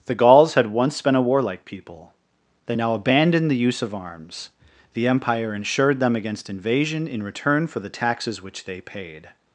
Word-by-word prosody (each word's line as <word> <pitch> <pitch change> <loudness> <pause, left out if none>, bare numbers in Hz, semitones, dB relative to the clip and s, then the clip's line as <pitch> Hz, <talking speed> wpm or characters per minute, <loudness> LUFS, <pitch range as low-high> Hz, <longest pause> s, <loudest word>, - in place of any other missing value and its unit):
The 125 - -3
Gauls 135 +7 +7
had 115 - +3
once 125 +7 -2
been 140 -2 +1
a 130 - +3
warlike 125 -7 -1
people; 85 -4 -18 0.5
they 120 - -4
now 115 0 -1
abandoned 155 +9 +2
the 135 - +1
use 125 +1 -1
of 115 -4 -6
arms. 85 -8 -13 0.4
The 120 +2 -2
empire 120 -4 -1
insured 135 +7 0
them 120 -2 +1
against 105 -1 -9
invasion 145 - -3
in 115 -7 -8
return 145 +10 -1
for 160 - -8
the 100 - -12
taxes 120 -4 -4
which 95 0 -14
they 95 -1 -11
paid. 85 -6 -15
120 Hz, 180 wpm, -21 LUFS, 100-135 Hz, 0.5 s, Gauls